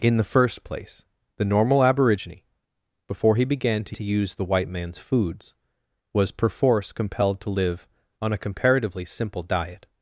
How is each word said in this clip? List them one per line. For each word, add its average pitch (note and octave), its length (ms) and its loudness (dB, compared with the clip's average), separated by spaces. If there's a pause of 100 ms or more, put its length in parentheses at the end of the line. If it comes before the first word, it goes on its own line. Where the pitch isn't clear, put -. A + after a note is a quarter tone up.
In A#2 160 2
the A2 60 2
first B2 400 0
place, - 420 -12 (320)
the G#2+ 80 0
normal A2+ 380 4
aborigine, B2+ 580 2 (640)
before G#2+ 280 2
he B2+ 100 2
began B2 380 -2
to - 120 -12
to - 120 -10
use G#2 340 0
the G2+ 80 -4
white F#2 240 0
man's F2 300 -8
foods, - 560 -2 (600)
was G2 180 2
perforce A2+ 640 0
compelled G2+ 480 -2
to G#2+ 80 -6
live F#2 380 -2 (340)
on A2 100 -2
a G#2 60 -2
comparatively A2 680 -2
simple G2+ 380 -8
diet. F2 440 -6 (160)